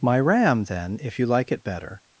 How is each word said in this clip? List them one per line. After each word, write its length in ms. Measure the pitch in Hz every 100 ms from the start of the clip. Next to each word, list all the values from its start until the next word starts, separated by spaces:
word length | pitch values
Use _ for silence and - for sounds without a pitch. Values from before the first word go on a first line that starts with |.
"My 180 | 123 127
ram, 440 | 139 226 214 117
then, 320 | 101 90 87 104
if 180 | 135 -
you 60 |
like 260 | 120 120 127
it 120 | 127
better." 380 | - 87 92 95 _ _